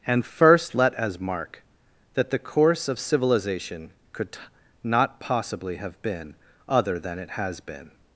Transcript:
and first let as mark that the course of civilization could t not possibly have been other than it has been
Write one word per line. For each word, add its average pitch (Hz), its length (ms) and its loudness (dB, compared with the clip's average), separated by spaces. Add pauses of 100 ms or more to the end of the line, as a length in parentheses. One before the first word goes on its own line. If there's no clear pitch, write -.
and 123 200 2
first - 480 6
let 127 220 4
as 101 240 -4
mark 90 440 -6 (520)
that 131 160 0
the - 80 -2
course 160 480 2
of 127 120 -4
civilization 98 920 -2 (200)
could 104 180 -6
t - 80 -16 (440)
not 117 360 0
possibly 95 560 -4
have 87 260 -10
been 85 340 -8 (320)
other 98 300 2
than 87 220 -8
it 90 120 -12
has 92 280 -6
been 73 320 -14 (240)